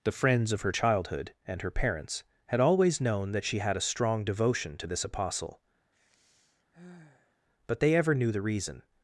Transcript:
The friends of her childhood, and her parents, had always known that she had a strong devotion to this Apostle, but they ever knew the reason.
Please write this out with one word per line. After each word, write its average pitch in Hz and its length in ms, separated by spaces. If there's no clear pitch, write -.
The 107 80
friends 120 400
of 104 100
her 98 100
childhood, 92 640
and 92 140
her 90 100
parents, 85 520
had 120 120
always 175 400
known 101 340
that 104 120
she 107 140
had 98 180
a 87 40
strong 113 440
devotion 104 540
to - 80
this 87 180
Apostle, - 560
but - 140
they 156 160
ever 156 180
knew 120 160
the 104 100
reason. 95 440